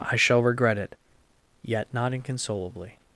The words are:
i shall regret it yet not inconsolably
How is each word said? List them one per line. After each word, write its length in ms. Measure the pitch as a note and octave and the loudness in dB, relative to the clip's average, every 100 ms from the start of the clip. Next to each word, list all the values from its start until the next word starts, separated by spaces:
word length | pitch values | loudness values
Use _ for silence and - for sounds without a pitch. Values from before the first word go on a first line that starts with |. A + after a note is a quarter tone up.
| - | 0
i 60 | |
shall 260 | A#2+ - A#2+ | 2 4 6
regret 360 | A#2+ B2 A#2+ G#2 | 4 4 2 2
it 180 | G2 - _ _ _ _ _ _ | -4 -12 _ _ _ _ _ _
yet 240 | - A2 - | -4 -4 -2
not 200 | B2 B2 | -2 -2
inconsolably 840 | B2+ B2+ B2+ - G#2 F#2 - F#2 - _ | -4 -6 -6 -4 -4 -6 -8 -14 -16 _